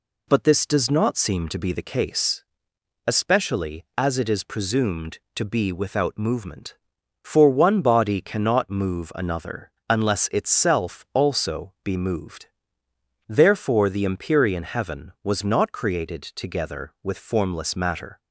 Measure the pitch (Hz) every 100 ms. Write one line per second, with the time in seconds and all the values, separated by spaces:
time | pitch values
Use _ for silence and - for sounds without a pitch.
0 | _ _ _ 135 - 147 - 147 123 147
1 | 220 - - 92 82 92 90 87 - 131
2 | 95 - - - _ _ _ _ _ _
3 | - - - 196 - 110 80 78 _ -
4 | 139 131 113 104 - 110 95 127 117 82
5 | 80 - _ - 107 117 98 90 98 107
6 | 87 - 107 123 95 69 - _ _ _
7 | _ _ - 156 151 131 175 214 127 117
8 | 104 98 - 107 107 123 - 98 95 87
9 | 82 - 90 85 - - - _ _ 113
10 | 107 101 - 101 - - 175 139 90 -
11 | - 131 143 - - 78 87 _ 101 92
12 | 92 85 78 - - _ _ _ _ _
13 | _ _ - 110 175 202 - 113 101 98
14 | 98 95 - 151 117 90 80 120 107 71
15 | 80 _ 98 101 101 120 214 - 110 87
16 | 82 80 - - 92 87 78 71 69 _
17 | 95 95 - 110 95 85 78 90 90 85
18 | - - _